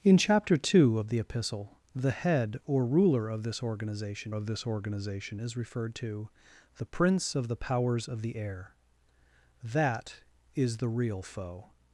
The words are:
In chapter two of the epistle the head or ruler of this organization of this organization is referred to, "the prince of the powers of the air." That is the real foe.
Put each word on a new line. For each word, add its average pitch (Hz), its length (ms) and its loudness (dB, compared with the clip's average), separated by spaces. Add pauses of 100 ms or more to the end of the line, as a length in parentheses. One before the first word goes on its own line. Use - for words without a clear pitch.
In 190 140 10
chapter 208 400 4
two 135 400 6
of 107 120 -4
the 113 100 0
epistle 107 580 -6 (160)
the 135 160 0
head 127 560 0
or 135 220 0
ruler 135 420 4
of 110 140 -6
this 113 180 -6
organization 107 720 -6
of 107 140 -4
this 110 180 -6
organization 104 760 -6
is 117 160 -8
referred 113 400 -6
to, 107 360 -8 (480)
"the - 60 -6
prince - 520 0
of 127 120 -2
the 113 100 -4
powers 123 520 -2
of 110 140 -6
the 113 140 -6
air." 98 380 -10 (880)
That 120 600 -2 (320)
is 120 240 0
the 123 100 -2
real 113 320 -2
foe. 90 540 -12 (180)